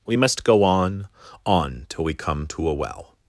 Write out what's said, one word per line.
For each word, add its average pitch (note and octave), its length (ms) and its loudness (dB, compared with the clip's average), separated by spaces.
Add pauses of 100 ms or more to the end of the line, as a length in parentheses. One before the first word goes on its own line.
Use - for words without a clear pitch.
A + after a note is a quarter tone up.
We A#2 120 0
must B2+ 280 0
go G#2+ 200 6
on F#2+ 440 2 (380)
on C#2+ 440 0
till - 140 -6
we D#2+ 100 -2
come D2+ 340 -6
to E2 200 -4
a D2+ 60 -2
well. G#1+ 420 -10 (120)